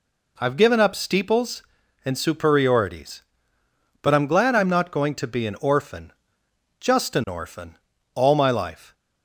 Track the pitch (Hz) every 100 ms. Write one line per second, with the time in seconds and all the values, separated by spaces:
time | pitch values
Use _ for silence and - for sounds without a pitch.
0 | _ _ _ _ 123 135 226 233 208 -
1 | - 185 190 226 240 - _ _ _ _
2 | 135 131 - 156 156 143 131 123 95 85
3 | 71 - _ _ _ _ _ _ _ _
4 | 143 143 139 175 247 240 185 175 175 147
5 | 147 139 - 120 110 101 139 143 - 87
6 | 82 _ _ _ _ _ _ _ - 254
7 | - 151 110 87 80 - 85 - _ _
8 | _ - 135 151 135 117 87 82 - _
9 | _ _